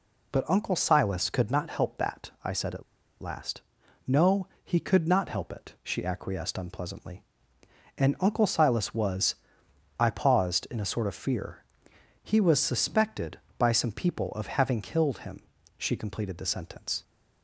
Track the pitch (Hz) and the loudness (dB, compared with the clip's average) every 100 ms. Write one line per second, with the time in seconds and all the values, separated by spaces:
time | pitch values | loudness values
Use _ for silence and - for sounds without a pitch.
0 | _ _ _ 135 - 190 208 185 - 151 | _ _ _ -2 0 -2 0 -2 4 4
1 | 107 92 - - 107 139 - - 123 - | 4 0 -2 0 2 0 -2 -2 -2 0
2 | - - - _ - 95 90 87 - _ | -4 -4 -20 _ -6 -4 -4 -8 -14 _
3 | _ _ 90 76 - - _ _ _ _ | _ _ -10 -8 -8 -12 _ _ _ _
4 | - 135 180 196 185 _ - 170 - 190 | 0 4 4 2 -4 _ -2 -2 4 2
5 | 160 185 - 104 90 - - - - - | 4 0 0 -4 -4 -10 -14 -18 -6 -4
6 | 90 90 - 92 80 - 90 - 90 87 | -2 -4 -4 -4 -4 -6 -8 -8 -8 -8
7 | - 92 _ _ _ _ _ _ - - | -12 -14 _ _ _ _ _ _ -20 2
8 | 139 - 196 214 220 - 147 117 - 113 | 2 4 0 2 2 4 4 4 0 0
9 | 104 92 - - _ _ _ _ _ - | 0 0 -2 -4 _ _ _ _ _ 0
10 | 117 - 139 120 92 - - 117 101 - | 0 2 4 4 2 -2 -4 -4 -2 -2
11 | 104 - - 117 - - _ _ _ _ | -2 -2 -2 -2 -4 -12 _ _ _ _
12 | _ _ - 220 185 143 - 120 - 220 | _ _ 0 2 4 4 2 0 2 2
13 | 214 - 80 - _ _ 120 113 117 - | 0 -2 -8 -8 _ _ 2 2 0 0
14 | 175 - 95 104 101 - 131 117 - 160 | -2 0 -4 -4 -4 0 2 0 -2 0
15 | 156 - 95 82 _ _ _ _ - 113 | 0 -2 -10 -14 _ _ _ _ -4 -4
16 | 104 - 98 85 92 - 85 - - - | -4 -4 -6 -4 -4 -4 -6 -12 -8 -8
17 | _ _ _ _ | _ _ _ _